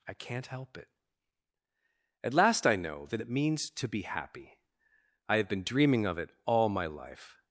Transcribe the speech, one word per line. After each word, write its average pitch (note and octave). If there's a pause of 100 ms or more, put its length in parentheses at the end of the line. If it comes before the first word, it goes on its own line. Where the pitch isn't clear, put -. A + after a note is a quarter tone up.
I G2
can't B2
help C3
it. - (1300)
At A#2
last G3+
I A2+
know D#2
that A2
it A2+
means D3
to -
be G#2+
happy. - (680)
I G#2+
have G#2+
been F#2+
dreaming B2+
of F2+
it E2 (160)
all A2+
my F#2+
life. C2 (120)